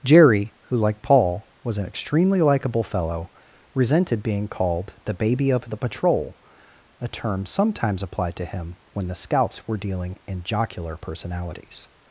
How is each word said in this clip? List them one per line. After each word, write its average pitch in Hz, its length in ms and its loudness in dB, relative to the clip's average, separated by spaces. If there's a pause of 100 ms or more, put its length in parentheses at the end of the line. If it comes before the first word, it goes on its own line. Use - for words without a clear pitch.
Jerry, 127 580 8
who, - 160 -2
like 107 260 0
Paul, 101 440 2 (160)
was 110 140 -2
an 98 80 -2
extremely 185 560 0
likable 139 400 2
fellow, 85 480 -4 (460)
resented 127 480 2
being 104 240 0
called 90 460 -2 (120)
the 104 80 -4
baby 127 380 0
of 123 180 -2
the 107 80 -6
patrol, 117 640 -2 (600)
a 120 80 -6
term 98 380 -4
sometimes 104 560 0
applied 92 360 -4
to 90 80 -6
him 87 320 -8 (160)
when 95 140 -4
the 90 80 -4
Scouts - 520 -2
were 110 100 -2
dealing 92 400 -6 (100)
in 92 140 -6
jocular 87 560 -4
personalities. 87 880 -8 (240)